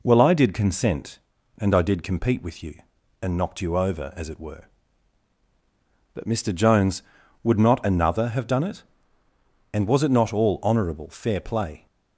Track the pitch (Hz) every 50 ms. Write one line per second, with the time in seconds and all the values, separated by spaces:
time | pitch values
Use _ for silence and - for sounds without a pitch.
0 | _ 127 117 117 127 160 185 151 139 107 90 - 104 98 90 - - 110 80 65
1 | - - - _ _ _ _ _ _ _ _ _ 107 101 95 90 85 98 101 85
2 | - - 95 85 - 123 127 - - 87 - - - 78 76 - _ _ _ _
3 | _ _ _ _ - 92 87 87 90 87 - - 92 85 85 90 92 98 90 80
4 | 69 69 - 85 80 80 78 - 80 76 71 73 - _ _ _ _ _ _ _
5 | _ _ _ _ _ _ _ _ _ _ _ _ _ _ _ _ _ _ _ _
6 | _ _ _ - - 104 117 - - 110 92 85 107 110 113 104 98 95 92 -
7 | _ _ _ _ _ _ _ _ - 117 113 98 110 117 127 - - 101 95 87
8 | 85 82 - 110 113 120 107 135 - - 131 131 156 202 240 - _ _ _ _
9 | _ _ _ _ _ _ _ _ _ _ _ _ _ _ - 107 101 98 131 139
10 | 147 143 131 120 113 104 107 104 113 107 90 - - 104 113 113 98 85 78 78
11 | 76 - - - - 120 104 87 - - 117 110 98 80 73 - _ _ _ _
12 | _ _ _